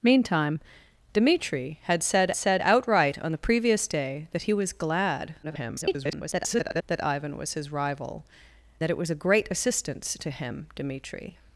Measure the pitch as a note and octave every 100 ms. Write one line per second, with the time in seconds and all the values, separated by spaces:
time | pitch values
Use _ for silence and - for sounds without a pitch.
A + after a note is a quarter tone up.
0 | A#3 C4 A#3 E3 D3 D#3 - - _ _
1 | _ G#3 B3 F4 - C#3 C3 D#3+ - F3
2 | - G3 F#3 - G3+ F#3+ E3+ A#3 B3+ G3+
3 | C#3+ - D#3+ D#3+ - A#3 A#3 G#3+ - D3+
4 | C3+ C#3 D#3+ E3+ - G#3 F#3+ - D#3+ E3
5 | G3 D3 - D#3 D3+ D3 A#2 - - C#3
6 | C3+ D3 - F3+ - A#3 - E3 - F3
7 | - C#3+ D3 C#3+ D#3 D#3+ C#3+ D3 C#3+ C#3
8 | C3 - - - - - _ _ D#3+ E3+
9 | E3 D3+ F3+ G#3+ G#3 F3+ B3 - - C3+
10 | - - D#3 C3+ B2+ C#3 D3+ - C#3 C3+
11 | - - - F3 -